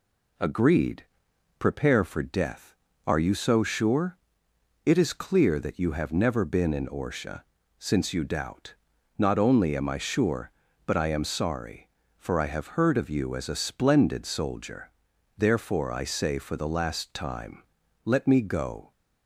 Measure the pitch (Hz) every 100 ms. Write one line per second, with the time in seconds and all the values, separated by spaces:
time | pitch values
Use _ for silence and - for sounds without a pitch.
0 | _ _ _ _ 87 101 127 175 62 55
1 | _ _ _ _ _ _ 104 - 147 123
2 | 90 80 67 95 71 58 - _ _ _
3 | - 80 82 101 - 113 107 - 110 135
4 | 180 - _ _ _ _ _ _ - 170
5 | 165 - - 190 117 73 73 - 87 76
6 | 73 80 120 117 82 92 85 71 65 69
7 | 64 - 50 50 _ _ _ _ - 101
8 | - 90 73 80 64 - - - _ _
9 | _ - 101 104 110 127 82 69 69 71
10 | - - 101 65 58 _ _ _ - 90
11 | 80 76 76 - 95 67 57 52 _ _
12 | _ _ - 85 73 76 - - 165 120
13 | 80 76 65 64 65 76 - - 127 147
14 | 87 64 60 - 73 60 - 50 - _
15 | _ _ _ - 107 117 - 92 67 62
16 | 69 - 85 71 - 76 76 82 82 -
17 | - - 69 60 55 - _ _ _ _
18 | - 131 135 131 101 85 64 55 - _
19 | _ _